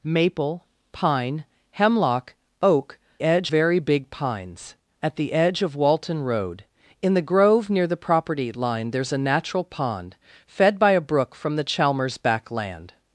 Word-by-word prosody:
Maple, 165 0 -1 0.3
pine, 145 -3 -1 0.3
hemlock, 205 - +1 0.3
oak 160 -8 +2 0.2
edge 165 +2 +2
very 160 +3 +3
big 145 -4 -1
pines 100 - -8 0.3
at 155 - -3
the 150 -2 -3
edge 175 +4 +2
of 155 -7 -2
Walton 150 +2 +1
Road.... 100 -6 -4 0.4
In 190 0 +2
the 180 - +3
grove 205 +5 +4
near 185 -3 +2
the 175 0 -2
property 160 -7 -1
line 115 -1 -4
there's 130 +2 -3
a 140 - -1
natural 160 +7 0
pond, 115 - -7 0.3
fed 200 +1 +3
by 210 -2 +6
a 185 -2 +5
brook 145 -4 -1
from 155 -1 -4
the 150 - -1
Chalmers 135 -5 0
back 115 +1 -1
land. 95 -7 -8
150 Hz, 155 wpm, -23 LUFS, 125-175 Hz, 0.4 s, by